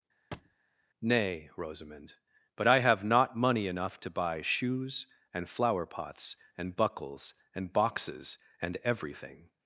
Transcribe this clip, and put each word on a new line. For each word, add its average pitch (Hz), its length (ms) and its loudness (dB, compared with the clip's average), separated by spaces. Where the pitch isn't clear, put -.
'Nay, 98 560 2
Rosamond, 78 600 -10
but 104 120 2
I 131 120 8
have 113 240 4
not 117 320 4
money 117 320 4
enough 90 340 -2
to 92 80 -8
buy 82 320 -2
shoes, 127 680 -4
and 87 160 -4
flower 107 380 0
pots, - 500 -10
and 90 180 -6
buckles, 73 600 -2
and 92 180 -6
boxes, 104 680 -2
and 87 180 -4
everything.' 78 760 -6